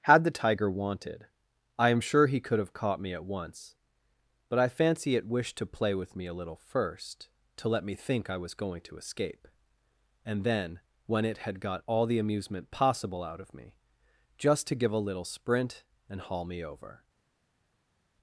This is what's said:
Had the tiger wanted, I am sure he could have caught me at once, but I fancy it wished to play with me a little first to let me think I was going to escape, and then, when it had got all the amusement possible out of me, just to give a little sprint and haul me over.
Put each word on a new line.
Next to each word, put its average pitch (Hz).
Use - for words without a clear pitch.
Had 160
the 165
tiger 104
wanted, 98
I 120
am 120
sure 147
he 135
could 120
have 101
caught 98
me 92
at 82
once, 95
but 120
I 123
fancy 160
it 110
wished 117
to -
play 104
with 92
me 92
a 87
little 85
first -
to -
let 110
me 98
think 117
I 92
was 87
going 92
to -
escape, -
and 104
then, 98
when 110
it 110
had 98
got 95
all 113
the 117
amusement 104
possible 107
out 82
of -
me, 65
just 147
to 151
give 117
a 107
little 98
sprint -
and 98
haul 87
me 87
over. 73